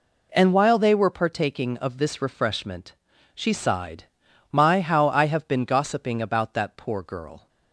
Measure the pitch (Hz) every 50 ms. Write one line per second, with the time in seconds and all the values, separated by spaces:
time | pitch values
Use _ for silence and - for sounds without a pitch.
0 | _ _ _ _ _ _ - - 185 185 180 196 202 226 233 214 214 214 214 202
1 | 202 180 - - 175 165 - - 165 143 - - 131 123 123 117 - 135 123 127
2 | 147 151 - - 139 131 - - 127 110 101 - - 107 90 87 - - _ _
3 | _ _ _ _ _ _ _ - - 226 208 - - 123 98 90 90 82 82 80
4 | - _ _ _ _ _ _ _ _ _ - 143 151 156 180 196 175 147 170 151
5 | 147 143 123 139 151 147 156 156 - _ 143 127 123 - 131 131 147 - - 135
6 | - 131 117 113 113 101 120 113 110 - _ 113 104 95 _ - - - 110 98
7 | 87 - 98 87 82 71 73 - _ _ _ _ _ _